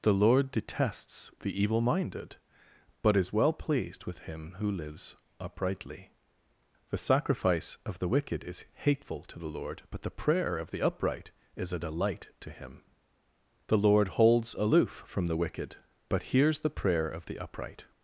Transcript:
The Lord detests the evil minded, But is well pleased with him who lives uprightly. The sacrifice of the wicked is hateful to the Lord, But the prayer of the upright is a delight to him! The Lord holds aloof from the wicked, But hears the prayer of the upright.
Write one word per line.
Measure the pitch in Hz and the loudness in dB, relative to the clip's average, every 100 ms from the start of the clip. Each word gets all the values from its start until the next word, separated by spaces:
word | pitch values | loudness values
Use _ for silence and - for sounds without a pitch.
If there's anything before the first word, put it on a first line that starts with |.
The | 110 | 4
Lord | 98 104 131 135 | 6 6 6 2
detests | 110 - - 127 - - - - _ | -4 -4 -2 -2 -2 -6 -8 -8 _
the | 101 95 | -6 0
evil | 101 110 | 2 2
minded, | 117 170 - 98 - - _ _ _ _ _ _ | 2 0 -2 -6 -10 -16 _ _ _ _ _ _
But | 107 101 | 4 4
is | 90 | 2
well | 107 139 | 2 2
pleased | 160 - 143 87 - - | 0 -2 0 -2 -6 -10
with | 90 | -8
him | - 80 78 90 | -10 -8 -10 -4
who | 104 | -2
lives | 95 76 80 - - _ _ | -2 -6 -8 -12 -14 _ _
uprightly. | 82 - 92 95 - 73 - _ _ _ _ _ _ _ _ | -10 -4 -2 -2 -8 -12 -16 _ _ _ _ _ _ _ _
The | - | -4
sacrifice | - 135 - 127 95 85 - - | 2 2 2 0 2 2 -2 -6
of | - 87 | -8 -4
the | 90 | 0
wicked | 127 - 76 | 0 0 -6
is | - 90 - | -6 -10 -12
hateful | - - 139 - 76 | -2 -2 -2 -4 -10
to | 78 82 | -8 -8
the | 80 | -8
Lord, | 76 73 78 - | -6 -8 -10 -10
But | - | -8
the | 98 - | -8 -2
prayer | - 180 147 82 | 0 0 0 -4
of | 82 | -6
the | 82 | -2
upright | 131 - 87 67 - _ _ | -2 0 -2 -2 -12 _ _
is | - 90 | -8 -6
a | 87 | -4
delight | 80 80 101 85 - _ | -4 -2 -2 -4 -12 _
to | - | -16
him! | - 65 65 _ _ _ _ _ _ _ _ - | -12 -14 -16 _ _ _ _ _ _ _ _ 0
The | 107 | 4
Lord | 104 104 95 | 6 6 4
holds | - 113 120 113 | 6 6 6 0
aloof | - 107 160 120 - - | -2 2 4 2 -4 -6
from | - 87 | -2 0
the | 82 | 0
wicked, | 82 - 73 - _ _ _ | -2 -4 -10 -12 _ _ _
But | 95 - | -4 2
hears | 131 147 151 | 2 2 2
the | 151 | -4
prayer | - 101 82 80 | 0 0 2 0
of | 85 - | -6 -8
the | - | -10
upright. | - - 60 - - _ | -8 -8 -10 -12 -20 _